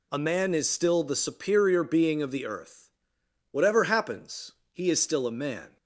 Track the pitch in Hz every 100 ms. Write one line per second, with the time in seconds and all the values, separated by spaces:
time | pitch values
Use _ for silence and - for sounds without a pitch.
0 | _ 143 156 180 190 165 135 - 170 170
1 | 143 131 - - - 208 202 175 143 160
2 | 160 151 139 131 120 95 73 - _ _
3 | _ _ _ _ _ 135 190 226 175 220
4 | - 95 - - - _ _ - 180 156
5 | - 151 123 117 143 104 - _